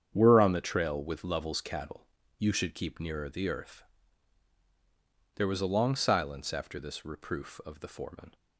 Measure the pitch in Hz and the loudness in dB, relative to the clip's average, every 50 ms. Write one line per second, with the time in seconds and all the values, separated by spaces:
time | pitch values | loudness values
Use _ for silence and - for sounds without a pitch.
0 | _ _ _ 101 110 117 117 110 104 98 90 85 - - - 92 85 78 73 73 | _ _ _ 8 8 10 10 10 8 6 4 0 -2 -2 -2 0 0 0 -2 -4
1 | 73 80 82 73 - 92 85 82 78 78 76 - - - 90 76 71 71 - - | -4 -4 -6 -6 -4 -4 -4 -2 -2 -4 -6 -6 -8 -6 -8 -8 -8 -10 -14 -18
2 | _ _ _ _ _ _ _ _ 104 104 101 - 95 82 - - 95 78 - - | _ _ _ _ _ _ _ _ 0 0 0 0 -4 -4 -4 -6 -8 -8 -6 -8
3 | 85 82 78 76 73 71 - 87 95 90 76 69 - - - - - _ _ _ | -8 -6 -6 -6 -6 -6 -6 -4 -4 -4 -4 -6 -8 -14 -20 -20 -20 _ _ _
4 | _ _ _ _ _ _ _ _ _ _ _ _ _ _ _ _ _ _ _ _ | _ _ _ _ _ _ _ _ _ _ _ _ _ _ _ _ _ _ _ _
5 | _ _ _ _ _ _ _ - 107 95 98 92 98 92 95 104 117 127 139 - | _ _ _ _ _ _ _ -2 0 0 0 -2 0 0 2 2 2 2 0 0
6 | - - 104 90 78 71 71 73 - - - 73 - - - 76 69 73 - - | 2 2 2 2 0 -4 -8 -10 -8 -6 -6 -6 -8 -8 -12 -10 -10 -10 -12 -10
7 | - 78 76 - - - - 69 - - - - - 80 76 - - - - - | -10 -10 -12 -12 -6 -6 -6 -6 -6 -12 -16 -14 -14 -14 -12 -12 -14 -14 -10 -10
8 | - - - - - - - _ _ _ _ | -10 -10 -10 -16 -18 -20 -20 _ _ _ _